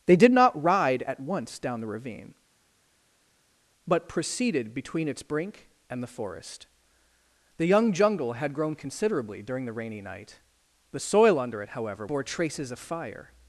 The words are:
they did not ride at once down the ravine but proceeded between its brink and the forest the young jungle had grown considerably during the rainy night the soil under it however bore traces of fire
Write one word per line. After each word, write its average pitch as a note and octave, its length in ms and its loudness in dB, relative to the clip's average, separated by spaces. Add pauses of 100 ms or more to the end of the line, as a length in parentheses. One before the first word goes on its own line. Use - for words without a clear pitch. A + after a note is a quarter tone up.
they F3+ 100 10
did A3 160 10
not B3 300 6
ride D3 420 2
at C3 160 -6
once C#3 400 -6
down B2 220 -6
the A2+ 60 -8
ravine A2 460 -10 (1500)
but E3+ 220 0
proceeded D3+ 680 -2
between D#3+ 320 -4
its C3 160 -6
brink D#3+ 460 -8 (200)
and B2 140 -8
the A#2+ 40 -8
forest - 600 -12 (880)
the E3 100 0
young G#3 260 4
jungle E3 400 2
had C#3+ 200 -4
grown D#3 220 -2
considerably C3+ 680 -4
during B2+ 220 -6
the A#2 80 -8
rainy A2+ 280 -8
night F#2+ 380 -14 (520)
the C#3+ 80 -8
soil G3+ 400 6
under A#2 220 -4
it G2+ 80 -10
however G#2+ 380 -6
bore C#3 180 -2
traces D3 480 -4
of B2 80 -10
fire - 520 -10 (180)